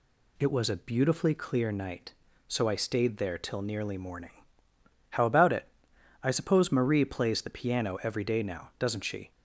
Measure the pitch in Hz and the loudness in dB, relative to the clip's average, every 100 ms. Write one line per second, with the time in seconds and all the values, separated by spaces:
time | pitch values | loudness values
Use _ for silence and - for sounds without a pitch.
0 | _ _ _ - 143 135 110 95 - 120 | _ _ _ -2 0 0 0 -4 -2 2
1 | 143 160 165 156 - 127 113 101 95 85 | 2 4 0 0 -2 -2 0 -2 -6 -8
2 | - _ _ _ _ - 113 101 - 123 | -14 _ _ _ _ -2 0 0 -2 0
3 | 120 104 98 85 - 104 101 107 107 95 | 0 0 -4 -4 -8 -6 -4 -4 -4 -6
4 | 92 87 85 - _ _ _ _ _ _ | -8 -10 -14 -20 _ _ _ _ _ _
5 | _ - 117 147 175 117 - _ _ _ | _ 0 4 6 6 4 -6 _ _ _
6 | - _ 131 127 - 190 180 131 127 151 | -20 _ -2 -2 4 4 6 4 4 4
7 | 135 - 117 107 - - 123 123 107 92 | 2 0 0 0 -6 -8 -2 -2 -2 -4
8 | 113 107 98 113 104 82 - _ 123 107 | -4 -4 -2 -2 -2 -8 -14 _ -4 -2
9 | - 101 - _ | -6 -8 -12 _